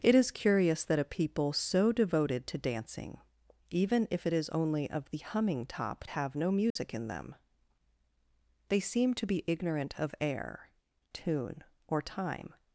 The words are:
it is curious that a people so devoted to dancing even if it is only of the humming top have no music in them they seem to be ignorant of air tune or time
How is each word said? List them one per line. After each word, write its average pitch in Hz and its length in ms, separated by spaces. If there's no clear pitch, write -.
it 240 140
is 254 160
curious 185 520
that 156 160
a 143 40
people 151 500
so 196 380
devoted 156 560
to - 100
dancing - 640
even 202 400
if - 160
it 165 80
is 160 160
only 156 400
of 147 220
the 151 80
humming 196 480
top 120 400
have 139 300
no 170 160
music 208 420
in 113 140
them 78 260
they 202 120
seem 247 340
to 220 120
be 190 220
ignorant 160 500
of 147 220
air - 500
tune 151 520
or 151 120
time - 540